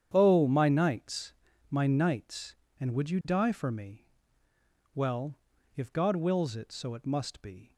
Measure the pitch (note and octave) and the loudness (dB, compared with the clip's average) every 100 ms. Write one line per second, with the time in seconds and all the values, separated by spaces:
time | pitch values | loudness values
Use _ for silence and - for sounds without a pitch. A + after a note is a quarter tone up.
0 | _ F#3 G3+ F3+ C#3 C#3+ D3+ C#3+ E3+ A2 | _ 6 6 6 4 4 4 4 2 -2
1 | - - - _ _ _ _ C#3 C#3 C#3 | -8 -12 -12 _ _ _ _ 0 2 2
2 | E3+ A#2 _ - - _ _ _ C3 A#2+ | 2 0 _ -16 -16 _ _ _ -4 -4
3 | D3 F3+ - F#3 A#3 - C#3 A2 G2+ G#2 | -2 -4 -2 0 0 -2 -4 -6 -10 -16
4 | _ _ _ _ _ _ _ _ _ C3+ | _ _ _ _ _ _ _ _ _ -6
5 | C3+ B2 C#3+ C3+ _ _ _ - A#2+ D#3+ | -4 -4 -8 -12 _ _ _ -12 -8 -2
6 | F#3+ F#3 E3+ F#3 D3+ A2 - - B2+ A#2 | 0 0 0 0 -2 -6 -12 -10 -10 -8
7 | C3+ C#3+ B2+ - G#2 F2+ - | -4 -4 -4 -12 -18 -18 -20